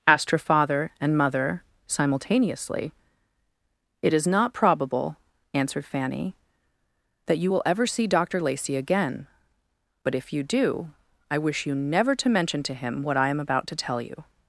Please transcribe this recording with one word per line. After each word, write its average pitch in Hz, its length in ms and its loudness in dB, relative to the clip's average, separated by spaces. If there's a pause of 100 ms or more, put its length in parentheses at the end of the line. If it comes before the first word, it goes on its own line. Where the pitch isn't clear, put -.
asked 151 240 6
her 165 60 4
father 151 600 2
and 151 180 2
mother, 143 460 0 (220)
simultaneously. 156 1040 -2 (1080)
"It 160 120 4
is 156 120 2
not 202 280 2
probable," 147 640 2 (360)
answered 139 320 -2
Fanny, 135 500 -4 (920)
"that 165 100 2
you 180 140 0
will 190 160 0
ever 202 200 0
see 226 220 -4
Doctor 180 320 0
Lacey 139 360 -4
again, 143 520 -2 (760)
but 131 120 -2
if - 160 -8
you 143 120 -4
do, 170 500 -2 (360)
I 147 80 -2
wish 151 280 -2
you 143 100 -2
never 175 400 0
to 262 140 -2
mention 170 340 0
to 135 100 -8
him 127 280 -6
what 143 160 -2
I 135 100 4
am 147 120 -2
about 135 280 -2
to 170 80 -10
tell 123 240 -6
you." - 240 -12 (240)